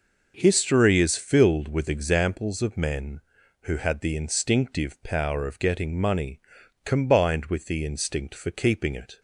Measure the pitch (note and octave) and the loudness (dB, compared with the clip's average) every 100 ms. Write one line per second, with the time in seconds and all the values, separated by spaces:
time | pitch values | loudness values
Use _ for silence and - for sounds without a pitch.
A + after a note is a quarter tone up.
0 | _ _ _ - F#3+ G3 - C3 A2+ F#2 | _ _ _ 2 4 4 2 6 6 6
1 | E2+ - - C#3 A2 D#2 C#2+ D#2 D2+ D2 | 4 0 0 6 6 4 -2 -4 -4 -6
2 | D2 E2+ F2+ F#2 G#2+ F#2+ A#2 G2 D#2 C#2 | 0 2 2 -2 -8 -4 -6 -2 -4 -4
3 | C#2 C#2+ _ _ _ _ - D2+ E2+ D2 | -8 -14 _ _ _ _ -6 -4 -4 -4
4 | E2 D#2 D#2+ - - A#2 C3 - C#2+ - | -4 -4 -4 -4 0 0 0 -4 -6 -8
5 | - E2 D2 D2 C#2 - F#2 F2 E2 E2+ | -6 -4 -2 -4 -6 -4 -4 -2 -6 -2
6 | G2+ F#2 C2+ C#2 _ - _ _ - C3+ | -2 -2 -6 -12 _ -20 _ _ -4 -2
7 | C3 A#2+ F2 D#2+ D2+ E2 - D#2+ D2+ D2 | 2 2 4 -2 -4 -6 -4 -4 -4 -6
8 | - D#2 C#2 - - - A#2 A2 D#2 C2 | -6 -6 -8 -10 -10 -2 -2 -2 -6 -8
9 | - - | -14 -20